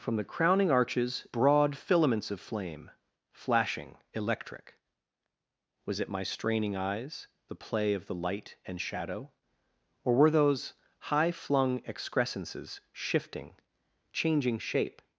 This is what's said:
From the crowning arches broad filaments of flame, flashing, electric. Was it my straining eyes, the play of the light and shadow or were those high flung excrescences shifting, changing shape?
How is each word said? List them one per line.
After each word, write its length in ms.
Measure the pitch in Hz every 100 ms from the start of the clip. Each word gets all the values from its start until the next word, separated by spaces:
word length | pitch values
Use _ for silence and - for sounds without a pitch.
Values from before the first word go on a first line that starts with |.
From 140 | -
the 180 | 113 101
crowning 380 | - 165 190 190
arches 560 | 127 123 123 123 - -
broad 460 | 117 135 147 147 143
filaments 540 | - 175 147 110 -
of 100 | 98
flame, 500 | - 107 92 76 73 _ _ _ _
flashing, 680 | - - 117 113 - 71 - _
electric. 680 | 110 107 113 - - - _ _ _ _ _ _ _ _ _ _ _
Was 160 | - 98
it 80 | 104
my 140 | 95
straining 520 | 95 - 113 113 104
eyes, 520 | 98 95 101 139 - - _ _
the 60 |
play 400 | - - 110 107
of 140 | 101 -
the 80 |
light 400 | 90 87 101 - -
and 160 | - 90
shadow 480 | - 80 85 95 139 _ _ _ _ _ _ _
or 100 | 131
were 160 | 120 156
those 440 | 156 147 135 - _ _ _ -
high 220 | 147 165
flung 480 | 170 - 139 131 127
excrescences 1000 | - - - 135 120 101 85 73 71 - _
shifting, 640 | - - 156 - - 69 - _ _ _ _ _
changing 460 | - 165 156 123 113
shape? 420 | - 143 104 - _